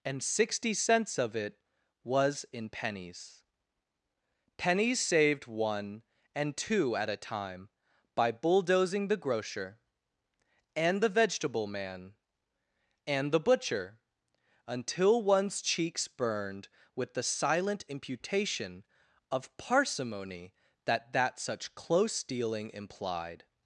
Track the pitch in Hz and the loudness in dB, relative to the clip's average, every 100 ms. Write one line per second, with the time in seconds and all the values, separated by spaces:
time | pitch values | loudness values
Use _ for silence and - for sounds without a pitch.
0 | 135 135 - - 214 - 233 202 - 226 | -4 -4 -2 2 2 2 -2 0 4 4
1 | 220 - 120 110 104 _ _ _ _ _ | 4 -2 0 0 -4 _ _ _ _ _
2 | 117 135 139 143 - 120 110 - 117 101 | 0 4 4 0 -10 -10 -8 -6 -6 -6
3 | 90 - - - _ _ _ _ _ _ | -12 -14 -18 -20 _ _ _ _ _ _
4 | _ _ _ _ _ - 180 185 233 254 | _ _ _ _ _ -2 0 2 2 0
5 | - 165 151 143 - 110 110 104 101 107 | 2 6 6 4 -4 -2 -2 -2 -6 -12
6 | _ _ _ 143 147 139 - 214 139 104 | _ _ _ -4 -4 -4 0 2 2 2
7 | 107 101 - 107 98 92 95 _ _ _ | -2 -4 -6 -6 -6 -10 -16 _ _ _
8 | _ - 117 113 160 185 175 185 185 202 | _ 2 2 2 4 4 6 4 4 0
9 | 196 208 135 113 - 107 95 107 _ _ | -2 -2 0 -2 -2 -8 -8 -12 _ _
10 | _ _ _ _ _ _ _ - 165 196 | _ _ _ _ _ _ _ 0 2 4
11 | 220 196 226 - 151 117 104 101 95 92 | 4 4 4 2 -2 -2 -2 -4 -6 -8
12 | 92 _ _ _ _ _ _ _ _ _ | -14 _ _ _ _ _ _ _ _ _
13 | - 139 143 160 202 254 - 107 92 110 | -2 0 2 2 4 4 2 -4 -4 -12
14 | _ _ _ _ _ _ - 123 117 - | _ _ _ _ _ _ -8 -6 -6 2
15 | 190 233 196 196 202 - - - 165 - | 4 4 4 4 2 -4 -2 -2 -2 -2
16 | - - 117 107 98 98 95 _ _ - | -8 -4 -2 -2 -6 -10 -16 _ _ -6
17 | 123 - 120 - 143 165 196 202 - 139 | -4 -4 -4 0 2 2 0 -4 -6 -10
18 | - 127 - 196 202 - 98 90 - _ | -8 -10 -2 -2 0 -4 -6 -10 -18 _
19 | _ _ _ 131 - - - 254 269 - | _ _ _ -4 -4 -18 2 2 2 -2
20 | 123 101 95 90 90 _ _ _ - 117 | -6 -6 -8 -10 -14 _ _ _ 0 0
21 | 123 131 123 - - 107 - - - 170 | 0 0 0 -2 -8 -6 -8 -14 0 2
22 | 220 - - 123 117 110 110 104 101 - | 2 -2 -6 -4 -2 -4 -6 -12 -14 -8
23 | 95 87 85 82 - _ | -4 -4 -6 -12 -20 _